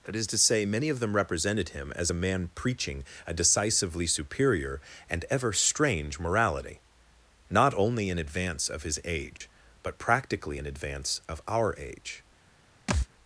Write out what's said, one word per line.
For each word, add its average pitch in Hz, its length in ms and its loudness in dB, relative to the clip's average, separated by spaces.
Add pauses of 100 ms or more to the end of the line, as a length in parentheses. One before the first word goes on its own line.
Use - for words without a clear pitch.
That 98 120 -8
is 110 120 0
to 113 100 -2
say, 107 280 6
many 113 240 0
of 135 100 0
them 107 160 0
represented 101 540 2
him 71 260 -8
as 90 160 0
a 92 40 2
man 90 420 0
preaching 76 480 -4 (240)
a 82 60 -6
decisively 87 760 2
superior 73 720 0 (280)
and 85 200 -2
ever 127 220 0
strange 80 680 0
morality, 85 600 0 (680)
not 120 240 6
only 104 360 2
in 90 80 0
advance 85 520 -2
of 78 140 -8
his 78 200 -2
age - 460 -6 (340)
but - 140 -6
practically 110 600 0
in 69 100 -8
advance 69 640 -6
of 80 180 -8
our 110 300 0
age. - 480 -12 (1000)